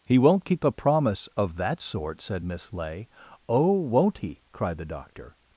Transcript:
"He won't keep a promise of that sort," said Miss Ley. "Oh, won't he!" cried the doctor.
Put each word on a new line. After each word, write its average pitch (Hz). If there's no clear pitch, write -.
"He 127
won't 160
keep -
a 143
promise 143
of 87
that 98
sort," 78
said 90
Miss 87
Ley. 87
"Oh, 147
won't 170
he!" -
cried 87
the 87
doctor. 73